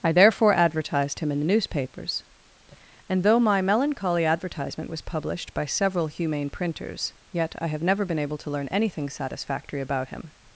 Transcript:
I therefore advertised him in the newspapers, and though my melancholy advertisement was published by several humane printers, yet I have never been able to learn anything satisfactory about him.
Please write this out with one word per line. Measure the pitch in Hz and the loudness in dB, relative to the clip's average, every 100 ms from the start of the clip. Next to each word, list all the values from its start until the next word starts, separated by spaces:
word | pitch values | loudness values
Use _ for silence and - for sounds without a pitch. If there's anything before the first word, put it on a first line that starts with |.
I | 170 | 4
therefore | 160 208 - 214 | 8 6 8 4
advertised | 180 170 160 - 143 143 - | 6 4 2 -2 0 0 -2
him | 147 | -2
in | 143 | 0
the | |
newspapers, | 151 214 - 151 131 - - - - - - - - - - - - | 2 2 0 -4 -4 -8 -8 -8 -10 -20 -20 -20 -20 -20 -20 -20 -2
and | 190 | 2
though | 185 233 | 6 6
my | 226 196 | 4 4
melancholy | 185 220 294 294 190 175 | 4 2 2 0 0 2
advertisement | 160 170 185 - 139 - 156 | 2 0 -2 -6 -6 -6 -8
was | 165 | -8
published | - 160 151 175 - | -6 -4 -4 -6 -6
by | - | -6
several | 147 - 196 185 160 | -4 0 0 0 -4
humane | - 165 147 143 | -2 -2 -2 -4
printers, | - 175 - - - - - - | -4 -6 -4 -10 -8 -10 -10 -8
yet | 170 165 - | -4 -4 -4
I | 160 | -4
have | 151 | 0
never | 170 196 | 0 0
been | 185 160 | 0 -2
able | 147 151 | -2 -4
to | - | -4
learn | 143 139 | -6 -2
anything | 202 220 - 143 | -2 -2 -2 -8
satisfactory | - 135 123 - 135 - 143 | -6 -8 -6 -6 -6 -4 -8
about | 135 139 131 | -4 -4 -4
him. | 120 151 - - | -10 -14 -18 -20